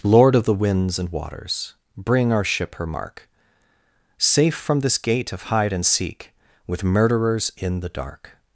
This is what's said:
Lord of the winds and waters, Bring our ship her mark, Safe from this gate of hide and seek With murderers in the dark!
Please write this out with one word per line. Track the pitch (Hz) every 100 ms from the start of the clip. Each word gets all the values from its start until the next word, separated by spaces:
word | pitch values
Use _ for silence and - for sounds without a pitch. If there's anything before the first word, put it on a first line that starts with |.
Lord | 101 113 131
of | 127
the | 113
winds | 101 104 95 92 90
and | 87
waters, | 82 - - - - - _ _
Bring | - 98 127 120
our | 113
ship | 98 - 85
her | - 82
mark, | 76 - - _ _ _ _ _ _ _ _ _ _
Safe | - - 160
from | - - 147
this | 135 -
gate | - 120 120
of | 92
hide | - 110 104
and | 92
seek | 85 - 90 - - _ _ _
With | - 90
murderers | 95 98 113 117 113 113 - -
in | 92 90
the | 87
dark! | - 67 76 - _ _